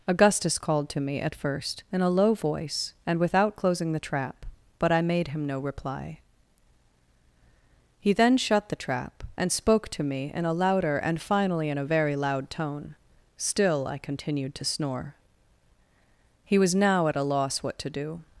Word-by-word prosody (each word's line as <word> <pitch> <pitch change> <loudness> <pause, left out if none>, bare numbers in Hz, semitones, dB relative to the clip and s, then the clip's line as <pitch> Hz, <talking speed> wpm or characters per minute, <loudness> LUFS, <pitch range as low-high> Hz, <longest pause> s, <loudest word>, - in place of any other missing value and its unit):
Augustus 185 -3 +5
called 150 -3 -1
to 155 - -4
me 140 0 -3
at 160 -2 -3
first 140 -1 -4
in 185 - 0
a 180 - +3
low 195 +5 +5
voice 155 -5 -3
and 170 0 0
without 190 +5 +3
closing 175 -3 0
the 155 - -2
trap, 140 -3 -5 0.3
but 170 0 +3
I 165 0 +5
made 170 -2 0
him 150 +1 -5
no 135 -1 -4
reply. 140 +2 -7 1.8
He 200 - +3
then 230 +5 +6
shut 215 -5 +2
the - - -3
trap, - - -6
and 180 -1 0
spoke 220 +2 +3
to - - -6
me 140 0 -4
in 170 - -3
a 165 -1 0
louder, 185 -4 +2
and 160 +3 -2
finally 185 -6 +1
in 145 - -3
a 140 - -3
very 155 -1 +2
loud 140 -1 -2
tone, 150 -2 -7 0.4
still 165 -10 +2
I 140 +1 -6
continued 140 0 -5
to 145 - -9
snore. 145 -1 -3 1.3
He 200 - +3
was 190 -2 +5
now 190 -4 +4
at 150 - 0
a 140 - 0
loss 140 -1 0
what - - -6
to 140 - -7
do. 150 +4 -7
160 Hz, 175 wpm, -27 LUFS, 140-185 Hz, 1.8 s, then